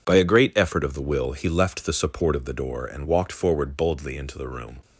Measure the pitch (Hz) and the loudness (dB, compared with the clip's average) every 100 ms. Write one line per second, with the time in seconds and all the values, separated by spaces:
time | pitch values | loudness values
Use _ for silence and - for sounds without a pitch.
0 | - 92 90 113 127 104 95 73 69 71 | 6 6 8 6 6 2 2 0 -2 -4
1 | 69 71 64 65 90 82 92 - - 80 | -2 -2 -2 -4 -2 2 0 0 -4 -2
2 | 73 - 82 71 64 65 65 62 62 71 | -4 0 0 0 -4 -6 -6 -6 -8 -8
3 | 73 87 90 - 90 76 69 69 82 73 | 0 0 0 -2 0 2 -2 0 0 0
4 | 69 67 69 - 64 62 57 60 _ | -6 -8 -10 -10 -10 -10 -12 -16 _